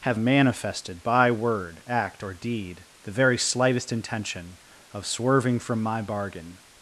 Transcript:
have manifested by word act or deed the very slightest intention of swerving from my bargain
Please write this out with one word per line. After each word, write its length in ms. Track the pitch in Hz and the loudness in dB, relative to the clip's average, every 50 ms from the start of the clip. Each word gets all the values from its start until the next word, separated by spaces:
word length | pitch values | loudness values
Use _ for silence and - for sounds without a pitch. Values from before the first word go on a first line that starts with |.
have 180 | - 135 117 110 | 0 0 0 2
manifested 840 | 113 123 135 139 139 127 110 - - 104 95 - - - 92 87 | 2 4 4 6 6 4 2 0 -6 -6 -6 -6 -10 -10 -14 -6
by 280 | - 117 120 127 123 123 | -2 2 4 6 6 4
word 520 | 120 107 113 117 113 101 90 85 82 - - | 4 2 0 -2 -2 -2 -4 -8 -12 -16 -8
act 360 | 120 120 120 104 92 - - | -2 -2 -2 -2 -2 -6 -10
or 120 | 110 98 90 | -10 -10 -10
deed 500 | 85 - 120 120 110 98 90 87 - - - - - - | -8 -6 -6 -4 -4 -6 -8 -12 -14 -18 -20 -20 -16 -14
the 60 | 110 | -8
very 280 | 95 123 135 131 123 113 | 0 2 4 4 4 2
slightest 520 | - - - 120 127 127 127 120 - - | 0 -2 2 2 4 4 4 2 -2 -2
intention 680 | 123 113 107 - 120 110 101 - - 92 87 87 92 - - - - - - - | -6 -6 -4 -4 -6 -6 -6 -6 -8 -10 -12 -14 -18 -20 -20 -20 -20 -20 -20 -12
of 140 | - 104 95 | -12 -10 -8
swerving 540 | - - - 117 127 135 135 117 127 123 117 | -6 -6 0 2 4 4 6 6 4 0 0
from 220 | - - 120 113 | 0 -2 -2 0
my 200 | 110 110 110 113 | 0 -2 -2 -4
bargain 560 | 107 98 107 101 101 98 - 90 82 85 90 92 - - - - | -4 -4 -4 -4 -4 -4 -6 -10 -14 -14 -18 -20 -20 -20 -20 -20